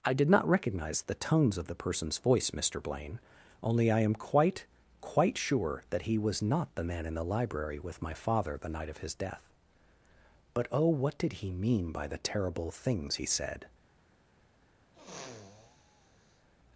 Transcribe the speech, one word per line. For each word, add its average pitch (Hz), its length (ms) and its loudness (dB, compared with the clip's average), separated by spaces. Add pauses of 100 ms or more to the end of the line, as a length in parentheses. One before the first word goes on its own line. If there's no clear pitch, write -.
"I 131 120 2
did 143 160 6
not 196 160 6
recognize 92 560 0
the - 180 -4
tones 127 380 4
of 80 80 -6
the 87 80 -6
person's 85 420 -4
voice, - 360 2
Mister - 260 -2
Blaine, 73 400 -6 (420)
only 117 300 4
I 110 80 4
am 107 160 4
quite, 156 500 2 (340)
quite - 380 0
sure 82 540 -2
that 90 180 -2
he 110 80 2
was 104 240 0
not 135 320 0
the 85 100 -4
man 85 220 -4
in 80 80 -4
the 82 120 -2
library 85 520 -2
with 78 240 -10
my 80 140 -6
father 98 420 -2
the 82 160 -8
night 78 160 -6
of - 160 -10
his - 80 -6
death. - 340 -8 (1080)
But 120 160 0
oh, 156 160 4
what 147 300 2
did - 260 -2
he 95 80 -2
mean 92 400 2
by 73 160 -4
the 76 100 -6
terrible 87 540 -2
things 85 440 -2
he - 120 -4
said? - 440 -4 (3000)